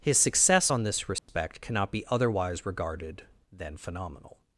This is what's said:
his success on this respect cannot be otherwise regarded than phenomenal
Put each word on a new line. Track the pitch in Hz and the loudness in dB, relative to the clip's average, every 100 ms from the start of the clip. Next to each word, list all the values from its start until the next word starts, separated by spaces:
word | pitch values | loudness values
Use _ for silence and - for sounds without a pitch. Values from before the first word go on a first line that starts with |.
his | 151 135 | 4 4
success | 135 - - 185 - | 4 4 6 6 4
on | 127 | 2
this | 107 - - | 0 -2 -4
respect | 95 _ 82 80 - | -6 _ -6 -6 -8
cannot | - 107 98 | -4 -2 -2
be | 107 - | -4 -2
otherwise | 123 120 101 90 87 | 0 2 0 -2 -4
regarded | 98 92 82 80 80 78 - _ _ | -6 -4 -6 -6 -10 -12 -18 _ _
than | 92 78 | -12 -10
phenomenal | 85 - 90 90 71 - - _ | -10 -10 -8 -8 -12 -20 -20 _